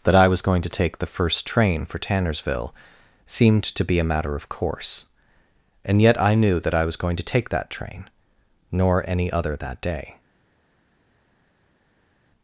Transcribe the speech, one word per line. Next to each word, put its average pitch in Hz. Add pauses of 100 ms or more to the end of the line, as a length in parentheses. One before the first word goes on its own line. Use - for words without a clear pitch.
That 87
I 95
was 92
going 90
to 85
take -
the -
first -
train 90
for -
Tannersville 76 (540)
seemed 107
to -
be 90
a 82
matter 78
of -
course, - (800)
and 101
yet 113
I 104
knew 104
that 82
I 82
was 82
going 87
to 90
take -
that -
train, - (680)
nor 92
any 90
other 80
that 65
day. 85 (2250)